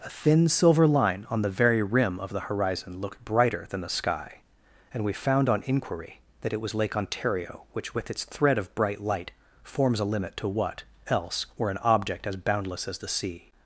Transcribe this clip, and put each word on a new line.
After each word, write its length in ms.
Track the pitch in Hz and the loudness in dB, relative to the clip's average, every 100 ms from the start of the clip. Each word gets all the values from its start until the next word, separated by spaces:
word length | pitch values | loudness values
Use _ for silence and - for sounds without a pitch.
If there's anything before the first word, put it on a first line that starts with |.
A 60 | - | -14
thin 400 | - 151 156 165 | 0 4 6 6
silver 380 | - 175 160 160 | 6 6 8 6
line 400 | 147 104 95 104 | 6 2 0 -4
on 140 | 113 | -2
the 60 | 104 | -2
very 340 | 95 120 113 | 4 4 4
rim 360 | 101 123 107 90 | 2 2 2 0
of 120 | 95 | -6
the 160 | 98 - | -6 -4
horizon 520 | 101 95 92 - 90 | 0 0 -2 -6 -10
looked 240 | 98 - | -10 -10
brighter 440 | - 110 123 85 - | -2 2 2 0 -6
than 120 | 95 | -8
the 80 | 87 | -6
sky, 500 | - - 78 - - _ _ _ - _ | -2 -2 -2 -8 -18 _ _ _ -20 _
and 140 | 120 | -4
we 80 | 104 | -4
found 340 | - - 135 127 | -2 0 2 2
on 140 | 104 - | 0 0
inquiry 540 | 135 - 85 80 - _ _ | -2 -2 -10 -10 -18 _ _
that 120 | - | -6
it 80 | 110 | -4
was 120 | 110 | -4
Lake 240 | 107 107 107 | -2 0 -2
Ontario, 680 | 98 - 123 95 87 - - | -4 -4 -2 -2 -6 -14 -10
which, 200 | 110 - | -10 -8
with 160 | 117 - | -8 -6
its 140 | - | -8
thread 340 | - - 143 120 | -8 2 2 2
of 160 | 92 | -2
bright 280 | - 104 104 | -2 -2 0
light, 300 | 104 95 90 - _ _ | -4 -4 -6 -18 _ _
forms 360 | - - 131 110 | -10 0 2 2
a 60 | |
limit 300 | 101 107 90 - | 0 -2 -4 -4
to 100 | 101 | -4
what, 360 | 101 92 - - _ | -2 -4 -6 -20 _
else, 400 | - 113 87 - - | -2 -2 -2 -8 -8
were 140 | - 110 | -4 -4
an 80 | 95 | 0
object 460 | 117 110 98 87 | 2 2 2 -6
as 100 | 104 | -6
boundless 520 | 95 87 104 95 90 - | -4 -2 -2 -2 -6 -8
as 100 | 87 | -8
the 100 | 98 | -6
sea. 460 | - 98 85 _ _ | -4 -6 -8 _ _